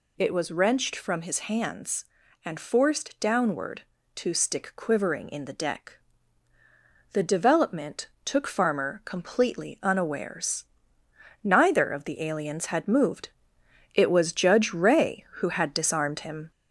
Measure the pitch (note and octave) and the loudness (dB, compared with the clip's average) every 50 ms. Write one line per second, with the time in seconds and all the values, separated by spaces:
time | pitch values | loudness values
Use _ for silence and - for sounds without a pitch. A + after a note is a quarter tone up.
0 | _ _ _ - F#3+ - F3 F3+ E3 - E3 E3+ F#3 G#3+ C4 C4 - - - - | _ _ _ -2 -2 0 0 -2 -4 -4 0 2 2 2 2 0 -2 -4 -8 -8
1 | - - F3+ E3 E3 G3 - - - - G#3+ A#3 G#3+ D#3 - - - - - - | -4 -4 -4 -4 -4 -6 -6 -6 -4 -4 -4 -4 -4 -4 -8 -10 -10 -8 -8 -10
2 | - _ _ _ _ _ _ _ _ F3 D#3+ D#3 - - - A#3+ C4+ D4+ D4+ - | -10 _ _ _ _ _ _ _ _ -10 -10 -10 -6 2 4 4 4 4 2 -2
3 | - - - _ - G#3+ A3+ B3 B3 A3 F3 - - - - - - _ _ _ | -6 -10 -8 _ -2 0 2 2 2 0 0 -2 -6 -10 -10 -14 -18 _ _ _
4 | _ _ _ - - F3+ E3+ - - - - - - - _ - - - A3+ G#3+ | _ _ _ -6 -6 -4 -2 -2 -2 -2 -4 -6 -6 -8 _ -10 0 0 2 2
5 | G3+ F3 D3+ - - - - D3 C#3 C3+ C#3 - D#3 C#3+ G#2 - _ - - _ | 2 0 0 -2 -6 -10 -10 -10 -10 -10 -8 -4 -4 -4 -4 -6 _ -20 -20 _
6 | _ _ _ _ _ _ _ _ _ _ _ _ _ _ _ _ _ _ _ _ | _ _ _ _ _ _ _ _ _ _ _ _ _ _ _ _ _ _ _ _
7 | _ _ - G#3 F3+ F3 G3+ F3+ E3 B3 D4+ E4 C#4 - - D#3+ D3 D3+ - - | _ _ -2 -2 0 2 0 4 4 4 6 6 2 0 -2 -10 -10 -10 -12 -12
8 | - _ _ _ _ - - C#4+ C#4 - - - F#3 E3 D3 C#3+ C3+ C#3 C#3+ G#3+ | -16 _ _ _ _ -2 -2 -2 -2 -2 -2 0 0 2 2 0 -4 -6 -6 -10
9 | _ - - F3+ E3+ - - - B3 A#3 - - D3+ - - _ - G3 F#3+ F#3+ | _ -10 -10 -10 -10 -6 0 0 0 0 0 -8 -12 -14 -14 _ -2 0 0 0
10 | F3+ D#3 D3 C3+ - - - E3 - - - - - _ _ _ _ _ _ _ | 0 -2 -4 -6 -8 -10 -10 -8 -6 -6 -6 -8 -10 _ _ _ _ _ _ _
11 | _ _ _ _ - - - _ - G#3 F#3 A3+ D#4+ F#4+ D#4 F3+ C#3+ - - C#3+ | _ _ _ _ -20 -20 -20 _ 0 4 6 6 6 6 4 2 2 0 -2 -6
12 | C#3+ - D3+ - D#3 D#3 D#3 D3+ D3+ D3 D3 D#3+ - - F3+ E3 - - G#3+ C#4+ | -6 -8 -8 -6 -6 -6 -6 -6 -6 -8 -6 -8 -6 -4 -4 -4 0 2 2 4
13 | - A2+ - - - - _ _ _ _ _ _ _ _ _ _ _ _ _ - | 4 2 0 -6 -12 -16 _ _ _ _ _ _ _ _ _ _ _ _ _ 4
14 | G3 - F3 F3+ E3 E3 - - - F3+ G3 A3+ G#3+ - - E3+ F3 G#3 C#4 E4 | 4 6 6 4 2 2 0 2 4 6 6 6 4 2 0 2 4 6 6 6
15 | A3 F#2 - - _ _ - - - F3 - - E3 D3 - - D#3 - E3 D#3+ | 4 2 -2 -10 _ _ -6 -4 -4 -2 0 0 -2 0 0 -2 -2 0 0 0
16 | D3 D3 D3 - - D#3+ D#3+ D#3 D#3 D#3+ _ _ _ _ | -2 -2 -4 -6 -10 -10 -10 -10 -12 -14 _ _ _ _